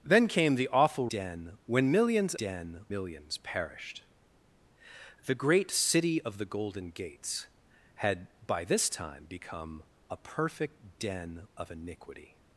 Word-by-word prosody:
Then 215 +9 +8
came 170 -9 +4
the 130 +1 +1
awful 150 -5 +4
den 95 -3 -7
when 130 +3 +3
millions 210 -3 +4
den 90 -3 -7
millions 80 -6 -6
perished. - - -7 1.2
The 130 - +2
great 165 +9 +3
"City 165 -1 +4
of 110 -3 -8
the 105 - -4
Golden 100 -2 -6
Gates" - - -6 0.5
had 95 -3 -2 0.2
by - - -1
this - - +4
time 75 -1 -8
become 80 -2 -12 0.3
a - - -8
perfect 155 - -5
den 95 -3 -7
of - - -10
iniquity. 85 0 -15
105 Hz, 130 wpm, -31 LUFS, -, 1.2 s, Then